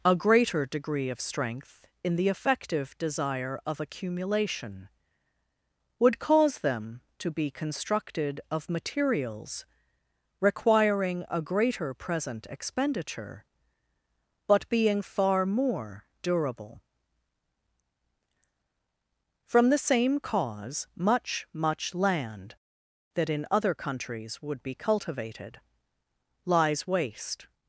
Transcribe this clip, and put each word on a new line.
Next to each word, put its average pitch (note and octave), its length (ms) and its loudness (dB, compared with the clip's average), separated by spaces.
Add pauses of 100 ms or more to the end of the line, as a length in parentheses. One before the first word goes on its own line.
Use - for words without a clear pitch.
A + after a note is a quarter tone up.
A F#3 120 6
greater G#3 500 4
degree C#3+ 440 -4
of B2 120 -6
strength - 640 -6 (180)
in F3 120 0
the F3+ 120 2
effective F#3 720 -2
desire C#3 680 -2
of D#3 120 -4
accumulation F3+ 1080 -4 (1080)
would A#3+ 180 4
cause D4+ 420 4
them A#2 420 -4 (180)
to F3 100 -4
be D3+ 220 -4
constructed D3+ 1000 -4
of D#3+ 180 -4
materials E3 960 -4 (760)
requiring G3+ 880 4
a E3+ 100 0
greater F3+ 540 0
present C#3 580 -6
expenditure, D3 920 -6 (1040)
but G3+ 220 6
being G#3+ 320 4
far F#3+ 440 2
more F#3+ 600 -2 (160)
durable. C3 580 -2 (2750)
From A#3+ 240 6
the C#4+ 100 6
same C4 400 2
cause, A#2+ 800 -4
much - 560 0
much D#3 420 -2
land, B2+ 640 -2 (600)
that D#3+ 120 0
in D3+ 240 -2
other G3+ 220 2
countries A#2+ 680 -8
would D3 220 -8
be C3 100 -6
cultivated, B2 840 -4 (840)
lies D#3+ 420 2
waste. - 600 -4 (180)